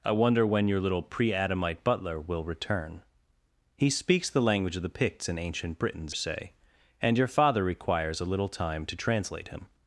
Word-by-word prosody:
I - - 0
wonder 115 +1 +5
when 105 -1 +3
your 100 -1 +2
little 95 -2 0
pre 115 +8 0
Adamite 90 -3 -1
butler 95 -10 0
will 80 +1 -5
return. 85 0 -5 0.7
He 140 - +4
speaks 180 +6 +3
the 140 - +2
language 100 -6 +2
of 90 - -5
the 90 - -3
Picts - - -2
and 85 -2 -4
Ancient 85 -1 -5
Britons, 80 -2 -4
say, - - -4 0.5
and 115 +1 +4
your 130 0 +4
father 135 -5 +4
requires 80 -3 -1
a 90 - -3
little 95 +2 -1
time 80 -4 -5
to 85 - -6
translate 105 +1 -2
him. - - -13
95 Hz, 190 wpm, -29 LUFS, 85-115 Hz, 0.7 s, wonder